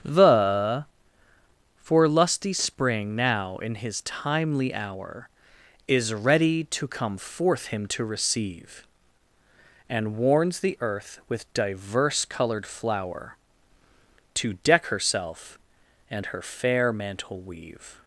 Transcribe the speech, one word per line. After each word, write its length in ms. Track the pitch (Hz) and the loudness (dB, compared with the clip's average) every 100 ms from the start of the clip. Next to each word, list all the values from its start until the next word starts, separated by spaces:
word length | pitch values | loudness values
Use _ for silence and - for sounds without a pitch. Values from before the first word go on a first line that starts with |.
the 800 | - 156 190 113 98 101 104 127 147 _ _ _ _ _ _ _ _ _ | 0 8 10 10 6 2 0 -2 -6 _ _ _ _ _ _ _ _ _
For 280 | - 160 160 | 2 6 6
lusty 460 | 156 175 - 202 | 6 4 2 -4
spring 640 | 185 - - 131 110 101 | -2 -4 -2 0 0 -4
now 420 | 110 127 110 92 95 | 0 0 0 -4 -6
in 180 | 113 | -8
his 260 | 110 117 - | -6 -6 -8
timely 720 | - - 143 156 160 143 131 | -10 -8 -2 -2 0 0 -2
hour, 560 | - 104 95 - - - _ _ - - _ - | -4 -8 -10 -12 -14 -18 _ _ -20 -20 _ 0
Is 260 | 131 110 | 2 2
ready 500 | 107 117 156 160 160 | 0 4 4 4 0
to 220 | 160 - 143 | -4 -6 -6
come 300 | - 113 98 | -4 -4 -4
forth 520 | - - 180 147 - | -10 0 0 0 -2
him 180 | 107 101 | -6 -4
to 160 | - | -4
receive; 800 | 113 107 - 120 104 85 - - _ _ _ _ _ _ _ _ - _ _ | -4 -2 -2 -2 -4 -8 -18 -20 _ _ _ _ _ _ _ _ -20 _ _
And 260 | 120 110 107 | -2 -2 0
warns 440 | 127 147 175 175 | 4 4 2 0
the 180 | 190 - | -4 -2
Earth 380 | 117 101 - - _ | -4 -4 -10 -20 _
with 240 | 117 - | -8 -4
diverse 720 | 131 101 95 98 117 143 - - | -2 -2 -4 -2 0 0 -2 -6
colored 400 | - 120 107 - | -2 -2 -2 -8
flower, 720 | - 113 104 92 85 - - _ _ _ _ _ _ _ _ _ - | -6 -2 -2 -4 -10 -14 -18 _ _ _ _ _ _ _ _ _ -4
To 180 | 120 92 | -4 0
deck 240 | 143 165 - | 4 4 4
herself, 720 | 101 - 101 85 80 - - _ _ _ _ _ | -4 -2 -2 -6 -12 -18 -20 _ _ _ _ _
and 160 | 104 95 | -8 -6
her 160 | 87 | -10
fair 500 | - - 127 123 123 | -12 -4 0 2 0
mantle 480 | 110 101 98 - 95 | -2 -6 -10 -10 -12
weave. 560 | 92 82 82 - - - | -12 -14 -14 -18 -20 -20